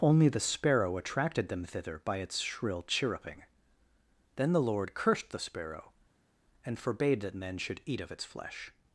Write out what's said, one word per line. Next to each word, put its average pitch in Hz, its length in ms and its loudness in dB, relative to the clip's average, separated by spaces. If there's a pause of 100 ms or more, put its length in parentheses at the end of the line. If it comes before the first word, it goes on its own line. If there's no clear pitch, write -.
Only 156 260 8
the 113 100 2
sparrow 104 580 2
attracted 131 520 -2
them 92 140 -4
thither 85 400 -8
by 101 140 -2
its 92 220 -6
shrill 92 440 -4
chirruping. 85 600 -4 (920)
Then 147 160 2
the 165 100 4
Lord 104 320 0
cursed - 360 0
the - 100 -8
sparrow, 80 500 -10 (720)
and 117 140 -6
forbade 127 440 0
that 98 120 -6
men 92 240 -6
should - 300 -6
eat 120 140 -4
of 85 120 -10
its - 140 -10
flesh. - 460 -12 (220)